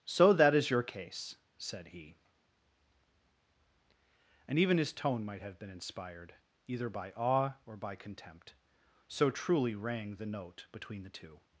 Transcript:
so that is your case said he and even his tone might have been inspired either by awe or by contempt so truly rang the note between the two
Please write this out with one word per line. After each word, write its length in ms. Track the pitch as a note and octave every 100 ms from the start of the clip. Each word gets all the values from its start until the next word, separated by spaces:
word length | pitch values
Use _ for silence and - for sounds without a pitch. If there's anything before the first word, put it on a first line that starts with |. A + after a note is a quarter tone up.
so 280 | - - F#3
that 220 | F3 D3
is 140 | D3 -
your 140 | B2
case 520 | A#2+ G2 F2 - - - _ _
said 320 | - G2+ E2
he 260 | F2 D#2 - _ _ _ _ _ _ _ _ _ _ _ _ _ _ _ _ _ _ _ _ _ _ -
and 100 | D3
even 200 | F#3 E3+
his 160 | D3+
tone 300 | - D3 A#2+
might 180 | G#2 G2
have 180 | G2+ F#2
been 100 | G2+
inspired 640 | F#2 - - F2+ E2+ E2+ - _ _ -
either 220 | B2 A#2+
by 220 | G2+ F#2+
awe 440 | A2 A#2+ C3 C3+ C3
or 100 | -
by 200 | G#2+ G#2
contempt 580 | G2 G#2 G2 - E2 - _ _ _ _ _ _
so 220 | - D3
truly 460 | - - E3+ A#2+
rang 400 | G#2 A2+ A#2 G#2
the 100 | G2
note 420 | G#2+ G#2 F2 - -
between 320 | G#2+ - G#2
the 60 | F#2
two 320 | - E2 D2+ _ _